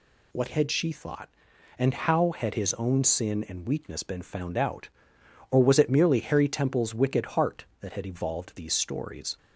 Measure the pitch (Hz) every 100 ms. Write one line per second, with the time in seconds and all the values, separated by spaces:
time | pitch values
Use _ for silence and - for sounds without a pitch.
0 | _ _ _ - 120 151 143 - 165 -
1 | - - - _ _ _ _ - 131 -
2 | - 160 175 - 110 113 98 - 120 135
3 | 131 - 110 104 107 90 92 156 - 82
4 | - 90 87 95 87 92 131 - - _
5 | _ _ _ - - 131 127 135 139 135
6 | 175 123 - 147 143 143 135 131 113 110
7 | 131 131 - - 139 - - _ 95 -
8 | 95 87 82 82 87 - 82 - - -
9 | - 73 - - _